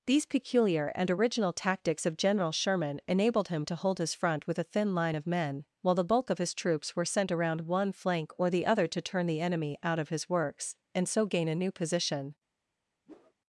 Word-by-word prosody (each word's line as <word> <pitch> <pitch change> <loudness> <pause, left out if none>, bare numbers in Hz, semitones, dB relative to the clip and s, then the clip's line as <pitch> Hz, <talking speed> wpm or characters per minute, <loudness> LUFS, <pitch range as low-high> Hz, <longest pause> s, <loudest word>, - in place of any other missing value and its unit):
These 290 +4 +4
peculiar 220 - +2
and 185 0 +1
original 215 -1 +2
tactics 185 -3 -1
of 160 -2 -2
General 195 -3 +2
Sherman 155 -5 0
enabled 200 +1 +3
him 155 -3 -2
to 175 - -4
hold 190 +2 -1
his 165 -2 -1
front 160 -5 -1
with 170 - -2
a 175 - 0
thin 205 +3 -1
line 165 -2 +1
of 155 0 -5
men, 155 -5 -2 0.2
while 180 0 +3
the 185 -1 +2
bulk 235 +6 +2
of 190 - 0
his 175 -1 -1
troops 160 -5 -1
were 175 -1 0
sent 190 +1 +1
around 165 -1 -1
one 190 +3 +1
flank 180 -5 -2
or 180 0 +3
the 175 -2 +1
other 205 -6 +4
to 170 +1 -4
turn 180 +1 -2
the 160 -1 -1
enemy 165 -5 -2
out 165 -1 0
of 155 -1 -3
his 155 -2 -4
works 165 -5 -2 0.2
and 180 -1 +1
so 220 +3 +2
gain 175 -4 0
a 160 - 0
new 185 +3 -1
position. 160 -5 -2
175 Hz, 210 wpm, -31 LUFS, 160-190 Hz, 0.2 s, These